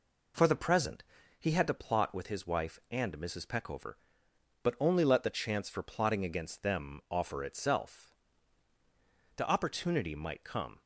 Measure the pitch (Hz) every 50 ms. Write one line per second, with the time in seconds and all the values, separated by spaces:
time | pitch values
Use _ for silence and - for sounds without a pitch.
0 | _ _ _ _ _ _ _ - 165 151 151 - - - 175 185 131 - 57 -
1 | - _ - - - _ _ _ - 165 156 180 170 156 139 - - - 120 110
2 | 104 - - 92 - - 107 95 - 85 85 82 80 82 - - _ _ - 127
3 | 123 101 76 73 82 87 - 90 - _ - 117 - - 76 65 - 53 - _
4 | _ _ _ _ _ _ _ _ _ _ _ _ _ 123 120 - 139 165 185 180
5 | 165 139 127 127 - 107 - - - 117 107 104 101 - - 95 - - - -
6 | 110 110 110 98 95 87 80 87 80 78 - - - 101 95 85 71 71 71 71
7 | _ _ - 180 175 - - 69 69 69 - - - 139 143 - - - - -
8 | - _ _ _ _ _ _ _ _ _ _ _ _ _ _ _ _ _ _ _
9 | _ _ _ _ _ _ _ - - - 170 - - 156 - - - 175 175 151
10 | 92 82 76 73 78 80 73 - _ - - 113 78 57 50 - _